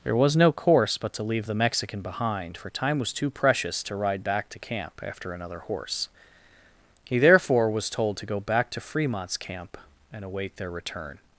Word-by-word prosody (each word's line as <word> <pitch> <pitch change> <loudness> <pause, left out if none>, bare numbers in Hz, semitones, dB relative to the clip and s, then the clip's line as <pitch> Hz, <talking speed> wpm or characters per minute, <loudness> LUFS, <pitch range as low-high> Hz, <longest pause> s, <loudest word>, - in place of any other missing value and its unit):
There - - -1
was 140 +5 +5
no 165 0 +8
course 155 - +4
but 110 - -6
to - - -5
leave 110 0 -3
the 110 - -4
Mexican 115 -2 0
behind, 95 -2 -5
for - - -12
time 145 +3 -1
was 120 -6 -2
too 145 - -2
precious 130 -10 +2
to 100 - -6
ride 100 -1 -2
back 100 +1 -2
to - - -13
camp - - -8
after 90 - -9
another 85 0 -10
horse. 75 - -4 1.0
He, 125 - -1
therefore 135 -7 +7
was 110 -2 -2
told 105 -4 -1
to - - -8
go 105 -1 -4
back 115 +4 0
to 115 - -6
Fremont's 120 - -3
camp - - -11 0.4
and 105 -3 -12
await 95 0 -7
their 95 -3 -7
return. 85 0 -9
110 Hz, 195 wpm, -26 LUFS, 95-125 Hz, 1.0 s, no